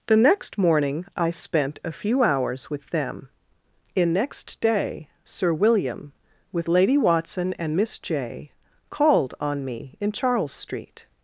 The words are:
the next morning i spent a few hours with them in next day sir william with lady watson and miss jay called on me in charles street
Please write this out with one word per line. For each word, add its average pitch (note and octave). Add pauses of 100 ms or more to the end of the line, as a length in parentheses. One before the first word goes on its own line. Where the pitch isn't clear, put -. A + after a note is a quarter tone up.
the A3
next C#4
morning D#3 (100)
i E3+
spent D3+
a E3
few A#3+
hours C3+
with C#3+
them B2+ (640)
in E3+
next -
day D3+ (140)
sir F3
william D#3 (380)
with E3+
lady F#3
watson F3+
and D#3
miss G#3
jay C3+ (380)
called A#3
on C#3+
me B2+
in G#3
charles A#3
street - (180)